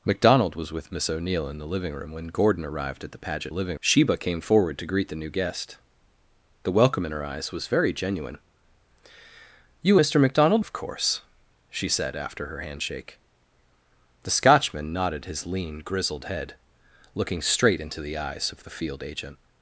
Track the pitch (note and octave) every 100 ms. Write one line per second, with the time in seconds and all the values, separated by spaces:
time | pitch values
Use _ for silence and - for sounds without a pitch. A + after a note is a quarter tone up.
0 | - F#2+ A2+ C3 F#2 E2 D#2+ D#2+ - F2
1 | - D#2+ F2 F2+ C#2 D2+ D2+ F#2+ F2+ C#2+
2 | - D#2+ E2 - G#2+ F#2 D2+ D2+ C#2 C2
3 | - - - D#2 - E2+ F#2 D#2+ - D3+
4 | D3 E2+ - E2+ - A2 F2 D2+ E2+ F#2+
5 | F#2+ E2 D#2 F#2 F2+ - - - _ _
6 | _ _ _ _ _ _ - F#2+ B2+ C#3
7 | E2 D2+ C#2+ C#2 - E2 - C#3+ C#3 -
8 | F#2 F#2 C#2 D2 _ _ _ _ _ _
9 | - - - - - _ _ _ F3+ G3+
10 | D3+ D3+ C3 - D3+ A3 - - - -
11 | - - _ _ _ _ _ - F#2 -
12 | C#2 D2 C#2+ - C#2+ D2+ D2+ D2 - C2+
13 | - - _ _ _ _ _ _ _ _
14 | _ _ - - B2+ C#3+ - D2+ D2+ F2
15 | F#2 D2+ - D#2+ E2+ F#2 E2+ D2+ - F#2+
16 | F2+ D2 - F2+ C#2+ - _ _ _ _
17 | _ G2+ F#2+ E2+ - - A#2+ E2+ D#2 -
18 | D2 D2+ C#2+ - - - - - D#2+ C#2
19 | C#2+ D#2 D2 C#2+ _ _